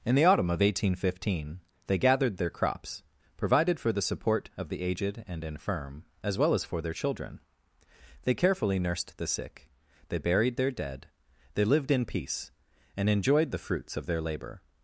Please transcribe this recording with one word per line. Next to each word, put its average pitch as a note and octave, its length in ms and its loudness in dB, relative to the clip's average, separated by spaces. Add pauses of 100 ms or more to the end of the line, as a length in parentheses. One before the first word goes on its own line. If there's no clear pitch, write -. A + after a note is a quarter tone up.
In A#2+ 120 2
the C#3+ 100 6
autumn D3+ 240 4
of F2 140 2
eighteen G2 320 2
fifteen, F2+ 640 -2 (260)
they F#2+ 140 2
gathered B2+ 380 2
their - 120 0
crops, - 540 -4 (340)
provided D#3 420 2
for A2+ 140 0
the G2 80 0
support G#2+ 560 0
of E2+ 120 -6
the E2 120 -4
aged G2 460 -2
and E2+ 160 -6
infirm, D2+ 640 -6 (180)
as G2 160 -2
well D3+ 160 4
as F#2+ 100 -2
for E2 160 -4
their E2 140 -4
children. G2+ 440 -4 (840)
They B2+ 100 2
carefully A#2 460 2
nursed F2 400 -2
the E2 80 -2
sick; - 420 -8 (400)
they F2 80 -2
buried G2+ 400 2
their C3+ 140 0
dead; C#2 380 -8 (460)
they G#2 120 2
lived C#3 240 2
in B2 160 2
peace, - 440 -6 (460)
and G2 140 2
enjoyed C3 400 2
the - 100 -4
fruits - 380 -4
of D2 80 -6
their E2 160 -2
labor. C2+ 400 -6 (220)